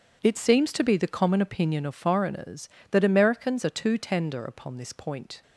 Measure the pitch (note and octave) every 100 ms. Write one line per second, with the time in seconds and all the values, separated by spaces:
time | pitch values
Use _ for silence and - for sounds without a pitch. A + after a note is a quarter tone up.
0 | _ _ A3 A3 - A#3+ D#4 - B3 F#3+
1 | F#3 - F3+ G3 G3 - E3 D3+ C#3+ -
2 | E3+ F#3+ F#3 - - B2+ - - - G3
3 | G3+ G3 G#3 A#3+ C4 B3+ E3 - A3 A3+
4 | - F3+ D#3+ C3 A2+ - C3+ B2+ B2 -
5 | - C#3 - - _